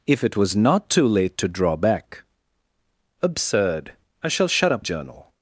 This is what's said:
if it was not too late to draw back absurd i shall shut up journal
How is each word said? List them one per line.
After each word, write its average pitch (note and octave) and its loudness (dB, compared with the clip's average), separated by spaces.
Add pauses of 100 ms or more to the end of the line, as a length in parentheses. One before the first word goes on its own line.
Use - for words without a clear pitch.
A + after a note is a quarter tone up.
if C#3 2
it A2+ -2
was G2 0
not C3+ 2
too D3+ 4
late F#2+ 0
to G2+ -4
draw F2 0
back F2+ -2 (960)
absurd G2+ -2 (300)
i E3 -4
shall F#3 0
shut E3+ 0
up A#2 -4
journal C#2+ -10